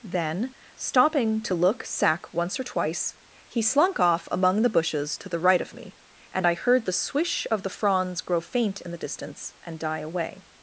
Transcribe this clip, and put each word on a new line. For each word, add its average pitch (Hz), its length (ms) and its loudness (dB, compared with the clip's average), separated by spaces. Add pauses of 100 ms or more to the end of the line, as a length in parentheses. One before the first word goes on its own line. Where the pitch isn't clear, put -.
Then, 175 500 -2 (220)
stopping 233 680 2
to 196 100 -2
look 180 300 2
sack - 500 0
once 170 260 -2
or 262 40 -4
twice, - 520 -4 (320)
he - 140 -2
slunk 311 380 2
off 175 320 2
among 185 300 4
the 233 80 4
bushes 160 500 0
to - 100 -12
the 170 100 -2
right 180 220 4
of - 140 -8
me, - 240 -14 (340)
and 180 160 0
I 175 80 4
heard 247 300 2
the 269 80 -2
swish - 580 -2
of 202 120 0
the 190 80 -2
fronds 185 500 0
grow 170 200 0
faint 226 420 -2
in 175 80 -8
the 170 60 -6
distance - 680 -10
and 160 160 -10
die 156 220 -4
away. 165 440 -6 (180)